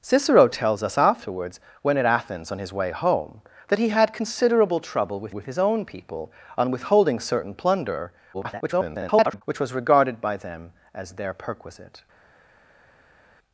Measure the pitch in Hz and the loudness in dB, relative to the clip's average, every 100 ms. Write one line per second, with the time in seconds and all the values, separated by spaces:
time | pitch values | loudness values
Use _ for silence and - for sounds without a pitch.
0 | - 269 277 226 123 - 113 104 101 - | 4 2 6 8 8 4 0 0 -2 4
1 | 160 233 - 92 90 - - _ 143 143 | 4 2 -8 -8 -8 -10 -20 _ -2 2
2 | 120 117 - 90 85 98 95 98 92 82 | 2 2 -2 -12 -8 -8 -6 -4 -6 -2
3 | 170 127 73 - _ - - 202 226 214 | 0 0 -4 -16 _ -20 -2 0 2 2
4 | 220 - 220 - 240 233 202 175 - 123 | 2 2 -8 0 2 4 2 0 -2 -4
5 | 98 101 104 101 98 135 196 220 190 92 | -2 -4 -8 -10 -8 -2 0 0 -6 -14
6 | - 82 78 - - - 123 123 - 208 | -12 -10 -10 -16 -12 -2 -2 -2 4 4
7 | 170 117 - 147 95 101 180 190 120 78 | 4 0 -2 -4 -4 -4 0 0 -2 -6
8 | 87 _ _ - - - - 175 82 78 | -8 _ _ -10 -10 -8 -4 -2 -2 -6
9 | 92 214 220 208 - 143 131 127 123 143 | 0 2 2 -2 -8 -4 -4 -2 4 4
10 | 131 113 107 101 92 82 85 _ _ 104 | 4 -2 -6 -6 -8 -12 -14 _ _ -14
11 | 92 95 98 92 - 104 82 - 92 - | -12 -8 -8 -8 -10 -10 -14 -20 -20 -20
12 | _ _ _ _ _ _ _ _ _ _ | _ _ _ _ _ _ _ _ _ _
13 | _ _ _ _ _ | _ _ _ _ _